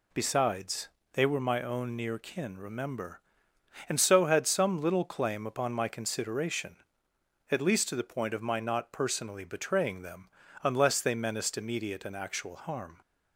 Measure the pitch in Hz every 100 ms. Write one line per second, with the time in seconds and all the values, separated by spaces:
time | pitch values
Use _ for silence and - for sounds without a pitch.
0 | _ - - 139 127 95 95 - - _
1 | _ - 135 143 123 123 120 123 123 117
2 | 117 113 - 185 127 95 101 110 139 123
3 | 87 82 _ _ _ _ _ - - 151
4 | - 185 160 156 135 - 190 175 156 185
5 | 175 - 120 107 107 - 123 117 113 -
6 | 110 - 110 117 165 - 92 87 _ _
7 | _ _ _ _ _ 135 151 220 - 127
8 | - - 110 110 117 113 113 117 - -
9 | 131 - 113 101 90 104 - 190 143 92
10 | 90 90 95 _ - - 143 127 139 -
11 | 131 117 113 107 - - 110 120 104 95
12 | 104 98 95 - 92 87 - 139 87 82
13 | _ _ _